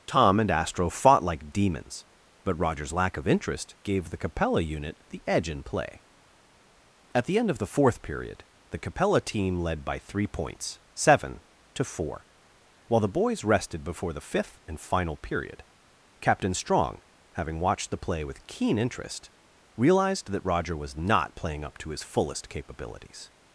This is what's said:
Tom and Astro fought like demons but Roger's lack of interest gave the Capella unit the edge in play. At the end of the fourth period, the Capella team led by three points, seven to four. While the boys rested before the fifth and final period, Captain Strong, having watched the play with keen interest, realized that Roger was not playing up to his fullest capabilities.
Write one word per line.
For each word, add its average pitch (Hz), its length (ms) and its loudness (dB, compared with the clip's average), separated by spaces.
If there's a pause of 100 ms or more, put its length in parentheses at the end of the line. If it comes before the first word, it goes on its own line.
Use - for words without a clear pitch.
Tom 107 320 6
and 107 120 2
Astro 82 380 0
fought - 340 6
like 76 300 -6
demons 80 520 -2 (380)
but 90 140 0
Roger's 78 360 -2
lack 90 240 2
of 71 100 -2
interest - 560 0
gave 95 260 0
the - 80 -10
Capella 185 440 0
unit 76 360 -4 (140)
the 185 160 -12
edge 139 200 2
in 78 140 -6
play. - 400 -6 (1120)
At 123 120 0
the 185 120 0
end 226 140 2
of 120 80 -2
the 101 80 -2
fourth 135 340 4
period, 62 440 -10 (260)
the 90 80 -6
Capella 170 420 2
team 92 380 0
led 80 260 -2
by 69 140 -4
three 101 280 -2
points, - 540 -8 (140)
seven 90 480 4 (320)
to 135 100 -2
four. - 420 -6 (640)
While 113 140 4
the 104 60 2
boys 202 360 0
rested 90 400 2
before 85 300 -6
the 73 80 -8
fifth - 440 -4
and 76 140 -10
final 85 380 -2
period, - 460 -8 (580)
Captain 104 320 2
Strong, 69 480 0 (300)
having 80 280 -4
watched 95 300 0
the 92 80 -4
play 80 260 -4
with 69 220 -12
keen 220 320 0
interest, - 500 -4 (480)
realized 190 560 2
that - 120 -4
Roger 85 340 0
was 71 180 -8
not 87 400 2
playing 76 260 -6
up 71 140 -10
to 78 140 -10
his 73 120 -8
fullest 76 460 -2
capabilities. - 840 -14 (240)